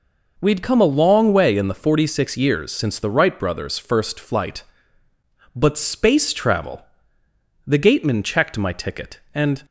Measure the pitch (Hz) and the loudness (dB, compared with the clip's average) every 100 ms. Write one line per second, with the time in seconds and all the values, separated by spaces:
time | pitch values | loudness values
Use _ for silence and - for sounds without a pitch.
0 | _ _ _ _ 190 190 - 247 180 139 | _ _ _ _ 0 0 0 4 4 4
1 | 170 208 226 196 160 101 98 95 151 156 | 4 6 4 4 2 2 -2 -2 0 2
2 | 156 - 131 - 135 82 71 - 110 - | 0 -2 -4 0 0 -2 -6 -6 -4 -4
3 | 104 120 185 - 92 80 73 - - 117 | -2 0 0 0 -6 -4 -8 -8 -2 -2
4 | 104 - - 110 87 - - _ _ _ | -2 -10 -6 -4 -4 -10 -20 _ _ _
5 | _ _ _ _ _ 123 147 147 - - | _ _ _ _ _ 0 0 0 -6 0
6 | 214 294 - - 123 87 69 - _ _ | 2 2 -2 -4 -2 -2 -4 -14 _ _
7 | _ _ _ _ _ _ - 143 196 285 | _ _ _ _ _ _ -2 2 4 4
8 | 151 113 - - 151 - 95 87 - - | 0 0 0 -2 -2 -2 -4 -4 -8 -8
9 | - - _ 147 147 139 - | -14 -16 _ -4 -2 -2 -6